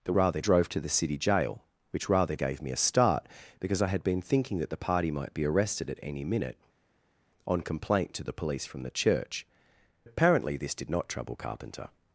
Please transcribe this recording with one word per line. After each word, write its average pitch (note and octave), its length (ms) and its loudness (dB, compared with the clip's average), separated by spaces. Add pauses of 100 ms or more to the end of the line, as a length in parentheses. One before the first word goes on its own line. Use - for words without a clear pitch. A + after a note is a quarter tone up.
The F#2 120 -2
rather F#2 260 4
drove F2+ 300 6
to - 100 -4
the D2+ 100 -6
city D2 280 0
jail; E2 440 2 (300)
which - 180 -4
rather F2 260 2
gave C2+ 280 -4
me C2+ 80 -6
a B1 40 -4
start, G#2 520 2 (320)
because F#2+ 200 0
I G2 80 2
had F#2 140 -2
been F#2 200 0
thinking B2 360 0
that D#2 120 -2
the - 140 -8
party F2 280 0
might C#2+ 220 -6
be D2+ 120 -2
arrested E2 420 0
at C2+ 140 -8
any C#2+ 220 -8
minute, D#2+ 340 -4 (880)
on F2+ 140 0
complaint E2+ 540 -2
to - 100 -10
the - 100 -6
police D2 320 -4
from C2 160 -10
the B1+ 80 -8
church. - 560 0 (580)
Apparently D3+ 540 2
this C#2 180 -6
did - 140 -8
not E2+ 200 -2
trouble A#1 260 -6
Carpenter. - 540 -10 (260)